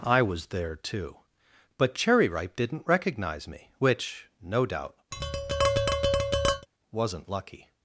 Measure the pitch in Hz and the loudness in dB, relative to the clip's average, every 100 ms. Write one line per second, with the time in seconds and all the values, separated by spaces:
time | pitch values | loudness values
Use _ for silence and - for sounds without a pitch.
0 | 120 127 110 85 - 95 85 78 - 107 | 4 4 4 0 -4 -4 -4 -6 -8 -6
1 | 76 - _ _ _ _ _ - 131 - | -8 -12 _ _ _ _ _ 0 0 2
2 | - 240 127 82 90 - 120 156 - 185 | 4 4 4 0 -6 -4 -4 -4 0 2
3 | 196 113 90 76 - - - _ 131 117 | 0 -4 -4 -6 -10 -16 -18 _ 2 2
4 | - - - _ 87 113 120 80 69 _ | -4 -12 -20 _ -2 0 0 -2 -8 _
5 | _ - - - - - 554 - 554 554 | _ -10 -6 -6 -4 0 2 2 0 0
6 | 554 554 554 554 554 554 - _ _ 110 | 2 2 0 0 0 -2 -8 _ _ -2
7 | 113 87 - 98 - - - _ | -2 -2 -6 -8 -8 -20 -20 _